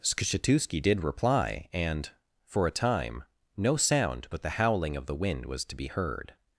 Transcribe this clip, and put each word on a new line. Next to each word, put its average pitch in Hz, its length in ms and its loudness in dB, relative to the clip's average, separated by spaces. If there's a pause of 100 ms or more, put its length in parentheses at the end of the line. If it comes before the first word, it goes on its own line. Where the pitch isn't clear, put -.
Skshetuski - 800 0
did 98 220 4
reply 80 680 0
and, 80 380 -2 (360)
for 92 220 2
a 78 40 2
time, 80 520 -2 (320)
no 120 220 2
sound 95 520 2
but - 120 -6
the 78 100 -4
howling 92 440 2
of 67 100 -4
the 71 100 -2
wind 76 300 -2
was 65 200 -6
to - 100 -12
be 67 120 -6
heard. - 460 -4 (240)